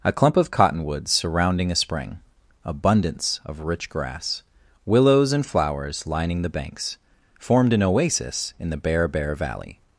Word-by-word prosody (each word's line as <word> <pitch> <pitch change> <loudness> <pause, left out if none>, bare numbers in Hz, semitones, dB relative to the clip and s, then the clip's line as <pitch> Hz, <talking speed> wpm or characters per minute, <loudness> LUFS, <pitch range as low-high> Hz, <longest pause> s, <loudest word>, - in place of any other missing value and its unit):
A - - +3
clump 145 +3 +3
of 180 -3 +4
cottonwoods 75 -1 +1
surrounding 90 +1 +2
a - - -4
spring, - - -2 0.4
abundance 95 +3 0
of 80 +1 -12
rich 85 +2 -5
grass, - - -5 0.4
willows 135 +5 +5
and 145 -2 0
flowers 75 - -3
lining 85 +2 -3
the 85 -3 -5
banks, 70 -3 -6 0.4
formed 120 0 +3
an 100 -3 +3
oasis 90 -9 0
in 85 - -7
the 75 - -5
bare 80 +3 0
bare 75 -1 -3
valley. - - -8
85 Hz, 150 wpm, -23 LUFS, 75-110 Hz, 0.4 s, willows